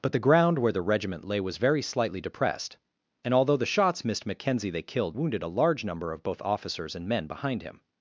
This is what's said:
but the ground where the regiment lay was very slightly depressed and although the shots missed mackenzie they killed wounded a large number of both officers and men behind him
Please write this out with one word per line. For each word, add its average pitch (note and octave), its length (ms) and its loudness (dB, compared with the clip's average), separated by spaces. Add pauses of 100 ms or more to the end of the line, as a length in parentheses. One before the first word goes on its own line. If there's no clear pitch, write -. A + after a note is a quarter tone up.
but C3+ 120 -2
the B2+ 80 2
ground E3 380 6
where A#2 140 4
the F#2 100 0
regiment G2 440 0
lay G#2 140 0
was F#2 180 -4
very C3+ 240 2
slightly G2+ 380 -2
depressed - 580 -4 (460)
and B2 100 2
although C3 220 6
the B2 100 0
shots F#3+ 380 2
missed A2 220 -2
mackenzie G#2 440 -2
they E2 120 -4
killed G#2+ 360 -4
wounded A#2+ 280 -2
a E2+ 60 -4
large B2+ 360 0
number E2+ 280 -4
of D#2+ 120 -10
both F#2+ 180 -4
officers F#2+ 540 -4
and F2 120 -8
men G#2 180 -2
behind A2 360 -6
him - 200 -14 (180)